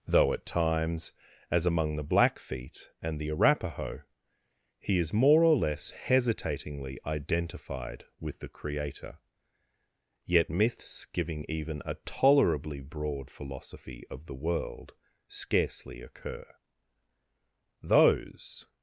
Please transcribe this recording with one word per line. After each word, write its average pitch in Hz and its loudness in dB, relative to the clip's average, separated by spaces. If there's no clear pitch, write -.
Though 76 4
at 65 -6
times, 82 0
as 85 2
among 80 2
the 76 -2
Blackfeet 82 0
and 80 -4
the 76 -2
Arapaho, 78 0
he 95 0
is 82 0
more 143 6
or 165 6
less 76 0
hesitatingly 73 -2
identified 73 -4
with 76 -6
the - -8
creator, 73 -6
yet 85 4
myths - 0
giving 78 -4
even 76 -4
a 76 -4
tolerably 80 2
broad 69 -4
philosophy 67 -10
of 67 -10
the 69 -8
world 65 -4
scarcely 71 -2
occur. 62 -10
Those 90 2